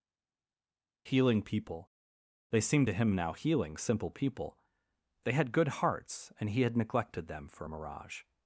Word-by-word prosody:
Healing 125 -6 +4
people 100 -6 -6 0.6
they 110 - +4
seemed 140 +3 +4
to 110 - +1
him 110 -4 +2
now 85 -2 -1
healing, 90 - -1
simple 110 +6 -1
people. 140 -1 -5 0.7
They 115 - +1
had 130 -3 +1
good 165 -2 +4
hearts, - - -2
and 105 - -2
he 130 +6 +2
had 120 -1 +1
neglected 115 -7 -1
them 75 -3 -11
for - - -13
a - - -11
mirage. 80 -1 -10
110 Hz, 155 wpm, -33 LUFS, 85-130 Hz, 0.7 s, Healing